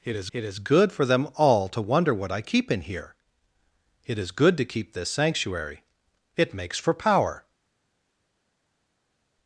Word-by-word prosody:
It 115 -3 -5
is 100 0 -7
it 120 -2 -7
is 105 -1 -8
good 170 - +4
for 145 -7 0
them 130 +4 +2
all 125 -11 +4
to 115 +2 -5
wonder 160 - +2
what 95 -2 -6
I 100 - -4
keep 245 - 0
in 95 - -1
here! - - -11 0.9
It 120 - -5
is 90 -3 -5
good 170 - +4
to 125 - -1
keep 115 -3 -7
this 90 0 -5
sanctuary; 145 - -2 0.5
it - - +1
makes - - -7
for - - +1
power!" - - +1
120 Hz, 165 wpm, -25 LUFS, 100-150 Hz, 0.9 s, good